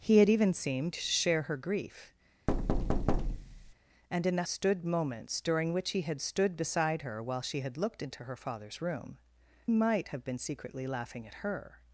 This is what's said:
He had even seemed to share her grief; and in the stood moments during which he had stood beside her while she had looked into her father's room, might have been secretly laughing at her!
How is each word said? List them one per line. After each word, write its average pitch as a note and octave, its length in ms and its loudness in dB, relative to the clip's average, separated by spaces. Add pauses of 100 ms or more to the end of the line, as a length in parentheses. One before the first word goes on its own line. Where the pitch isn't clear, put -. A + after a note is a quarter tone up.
He G#3+ 140 8
had G#3 120 10
even G#3+ 260 6
seemed C#3 380 -2
to - 60 -8
share - 440 2
her D3+ 120 -2
grief; D#3 580 -6 (2000)
and F3 160 0
in F3+ 80 2
the F3 120 2
stood G3 380 0
moments D#3+ 560 -2
during E3 320 2
which F#3 160 -2
he F#3+ 120 0
had D3 200 -4
stood F#3+ 340 0
beside D#3 460 0
her A2+ 220 -6
while B2+ 180 -4
she C#3 200 -4
had C3 140 -6
looked F3+ 280 -4
into C3 200 -10
her B2 120 -8
father's G#2+ 440 -10
room, D#3+ 380 -6 (520)
might A3 380 2
have B2+ 160 -8
been B2+ 160 -4
secretly C3 480 -8
laughing A#2+ 400 -8
at - 80 -18
her! - 440 -8 (140)